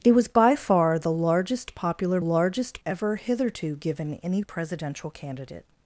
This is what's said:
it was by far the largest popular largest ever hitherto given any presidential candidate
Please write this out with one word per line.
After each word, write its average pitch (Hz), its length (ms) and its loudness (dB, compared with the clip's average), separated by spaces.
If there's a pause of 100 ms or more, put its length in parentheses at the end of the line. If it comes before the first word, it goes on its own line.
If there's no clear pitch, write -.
it 240 100 8
was 233 140 4
by 233 280 6
far 165 420 2
the 165 140 0
largest 165 640 0
popular 180 460 -2
largest 175 680 0
ever 208 300 -4
hitherto 220 640 -4
given 151 440 -6
any 185 220 -2
presidential 160 720 -8
candidate 131 560 -14 (180)